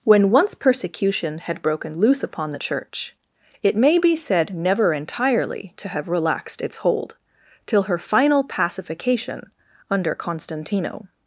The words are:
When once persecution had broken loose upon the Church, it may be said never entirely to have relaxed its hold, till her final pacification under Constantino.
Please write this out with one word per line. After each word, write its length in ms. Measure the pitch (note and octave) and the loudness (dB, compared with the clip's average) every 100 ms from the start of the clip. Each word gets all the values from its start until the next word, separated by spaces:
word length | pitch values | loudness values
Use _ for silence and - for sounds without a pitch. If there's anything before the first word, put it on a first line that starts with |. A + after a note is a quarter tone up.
When 280 | - G#3 G3 | 6 6 8
once 240 | A#3+ G4+ | 4 2
persecution 800 | - C4+ - E3+ - G3 F#3+ D#3+ D#3 | 2 2 2 -4 -2 -2 0 -6 -6
had 240 | - E3+ | -8 -2
broken 380 | D#3+ D#3 D#3 D#3 | -2 -2 -6 2
loose 240 | A3 C4+ | 4 4
upon 260 | - - D3+ | -2 -6 -6
the 100 | D3 | -6
Church, 600 | - C#3 - - - _ _ _ _ _ | -4 -6 -6 -12 -12 _ _ _ _ _
it 140 | G3 G3 | 0 4
may 220 | C4+ E4+ | 4 6
be 180 | F4 D#4+ | 4 2
said 400 | - F3+ D#3+ F3+ | 0 0 0 -2
never 380 | F3 G3+ G3+ | 0 2 2
entirely 800 | D3+ D#3 - C4 A#3 C#3+ - F3+ - | 0 -6 -2 0 0 0 -6 -10 -12
to 140 | F#3 | -8
have 180 | D3+ E3 | -6 -2
relaxed 540 | F3 D#3+ C3+ - - | -2 0 -2 -6 -8
its 180 | - - | -8 -2
hold, 380 | F3+ - - - _ _ _ _ - | 0 0 -6 -14 _ _ _ _ 0
till 180 | G#3 | 0
her 140 | F#3+ F3 | 2 -4
final 460 | - G#3+ D4 C#4+ | 0 2 4 2
pacification 1040 | C#4 - F3 - F3 E3 B3 A#3+ - A#2 - _ _ _ _ | 0 -2 -4 -4 -10 -4 -2 -2 -2 -10 -14 _ _ _ _
under 240 | G3 E3 | -2 -2
Constantino. 920 | C#3 - D#3+ - D#3 D#3 G3+ D#3+ - F#3+ _ | -4 -6 -6 -6 -8 -4 -2 -2 -8 -16 _